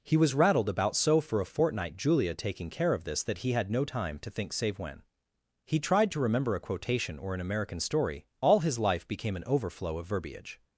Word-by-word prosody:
He 155 - +3
was 160 -3 +5
rattled 150 - +5
about 100 +1 0
so 155 0 +5
for 115 -8 -2
a 95 - -1
fortnight 105 - -1
Julia 115 - +2
taking 90 -4 -6
care - - +1
of - - -4
this - - -2
that - - -4
he 130 - -1
had 120 -5 0
no 125 +6 +1
time 115 - -4
to - - -10
think - - -6
save - - -1
when - - -9 0.7
he 160 - +2
tried 190 +7 +3
to 155 - -3
remember 120 -2 +1
a 90 - -4
quotation 95 -2 -3
or 95 -1 -5
an 90 - -5
American 100 -1 -4
story, 150 - -1 0.2
all 210 +2 +7
his 155 -8 0
life 95 -5 0
became 105 -2 -4
an 85 - -9
overflow 90 - -2
of 85 - -10
verbiage. 95 -3 -7
110 Hz, 225 wpm, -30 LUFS, 90-145 Hz, 0.7 s, all